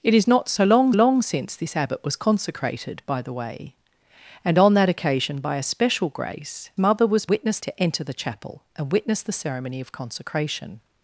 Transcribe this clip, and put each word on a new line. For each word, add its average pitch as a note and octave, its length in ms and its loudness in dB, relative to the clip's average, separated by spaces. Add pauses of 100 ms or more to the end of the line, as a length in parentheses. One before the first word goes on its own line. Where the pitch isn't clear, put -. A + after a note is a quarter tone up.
It A3 100 4
is A3 140 6
not B3 220 4
so - 140 2
long B3 300 6
long A#3+ 300 4
since - 360 -4
this - 180 -8
Abbot C#3+ 300 -2
was C#3+ 120 -4
consecrated, - 920 -4
by C3 160 -2
the B2+ 100 -10
way; A#2+ 420 -10 (680)
and F3 140 4
on G3+ 160 8
that G3 140 6
occasion, C#3 520 -2
by C#3+ 160 -4
a C#3 60 -2
special A#3+ 460 -2
grace, - 680 -10
mother G#3 280 4
was G#3 220 0
witness G#3 340 -2
to - 200 -12
enter E3 220 0
the C3+ 100 -8
chapel - 500 -10 (120)
and C#3 160 -4
witness G#3 300 0
the - 100 -8
ceremony C3 500 -6
of B2+ 100 -12
consecration. - 920 -6 (220)